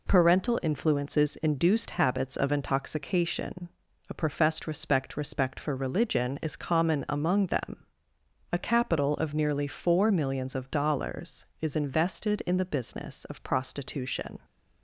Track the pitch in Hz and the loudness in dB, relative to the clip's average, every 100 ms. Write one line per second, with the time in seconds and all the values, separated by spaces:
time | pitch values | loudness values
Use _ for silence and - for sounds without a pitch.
0 | - 185 170 185 190 240 156 147 160 143 | 6 6 6 4 2 0 0 0 2 0
1 | 143 151 147 - 156 139 170 226 - - | 0 2 2 2 -2 2 2 2 0 0
2 | 139 127 131 - 139 143 - 139 - 151 | 0 0 -4 0 0 0 0 -2 -2 -8
3 | - 180 170 - - - 175 _ _ _ | -2 -2 0 -4 -6 -8 -12 _ _ _
4 | _ - 151 - 160 - - 151 - 135 | _ -4 -4 2 2 2 -6 -6 0 0
5 | - - 147 - 131 - - 131 131 156 | 0 -6 -4 -2 -2 -2 -4 -2 -2 0
6 | 233 131 123 139 151 - - 165 165 151 | 0 0 0 -2 -6 -6 0 2 2 0
7 | - 143 160 202 196 - - - - _ | 0 -2 2 2 2 -2 -4 -12 -14 _
8 | _ _ _ _ _ 180 - 233 233 151 | _ _ _ _ _ -4 0 0 2 2
9 | 143 151 151 151 151 143 143 - 175 175 | 2 0 0 0 0 0 -4 -2 2 4
10 | 214 185 139 135 131 135 131 147 147 143 | 4 2 2 0 -2 -4 -4 -2 0 0
11 | - - - - - _ 156 156 143 151 | -2 -6 -8 -10 -12 _ -2 0 0 2
12 | 180 - 214 208 - 180 185 139 117 - | 0 0 -2 -2 0 0 0 -2 -2 -8
13 | - - - - - 135 131 - 131 143 | -6 -8 -8 -10 -2 -2 -2 -6 -6 -6
14 | 127 - - - _ _ _ _ | -4 -6 -6 -10 _ _ _ _